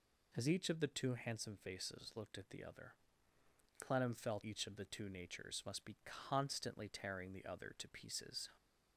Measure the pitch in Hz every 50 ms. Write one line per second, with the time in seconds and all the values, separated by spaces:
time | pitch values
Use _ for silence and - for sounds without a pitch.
0 | _ _ _ _ _ _ - - 120 143 175 185 - - 170 160 151 143 - -
1 | - 131 123 117 - 123 113 107 - 110 104 - - - 92 92 - - - -
2 | - - - 113 104 - - 101 95 _ - 95 92 85 85 - - - - _
3 | - - _ _ _ _ _ - - - - - - _ _ - - - 135 131
4 | 127 123 117 - - 120 107 104 - 110 104 - - 104 98 104 98 - - -
5 | 107 98 95 92 87 85 - - - - - - - - 98 - - 110 107 _
6 | - - - - - - 139 135 139 139 - - - 120 - - 107 98 - -
7 | - 101 95 92 90 92 95 95 - - 92 - - - - - - - - -
8 | - - - - - - - - - - - - _ _ _ _ _ _ _